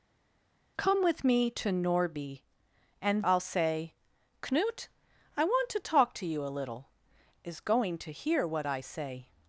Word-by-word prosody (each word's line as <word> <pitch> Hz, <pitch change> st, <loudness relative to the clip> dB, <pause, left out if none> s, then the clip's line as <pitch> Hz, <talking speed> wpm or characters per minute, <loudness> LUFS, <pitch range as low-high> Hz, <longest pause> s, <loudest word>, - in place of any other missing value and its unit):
Come 390 Hz, 0 st, +3 dB
with 340 Hz, -5 st, +2 dB
me 245 Hz, -2 st, +4 dB
to 215 Hz, -, -2 dB
Norby, 175 Hz, -6 st, -1 dB, 0.6 s
and 205 Hz, +1 st, +1 dB
I'll 185 Hz, -1 st, +4 dB
say: 160 Hz, -3 st, -1 dB, 0.5 s
'Knut, 395 Hz, -, -1 dB, 0.5 s
I 300 Hz, -, +3 dB
want -, -, +2 dB
to 420 Hz, -, -2 dB
talk 265 Hz, -6 st, +4 dB
to 185 Hz, -, -6 dB
you 150 Hz, -3 st, -2 dB
a 140 Hz, -, -5 dB
little, 135 Hz, -2 st, -7 dB, 0.5 s
is 170 Hz, -1 st, -9 dB
going 210 Hz, -6 st, +1 dB
to 155 Hz, -, -9 dB
hear 295 Hz, -, 0 dB
what 155 Hz, -2 st, -3 dB
I 140 Hz, -2 st, -1 dB
say.' 130 Hz, -2 st, -8 dB
180 Hz, 150 wpm, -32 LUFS, -, 0.6 s, me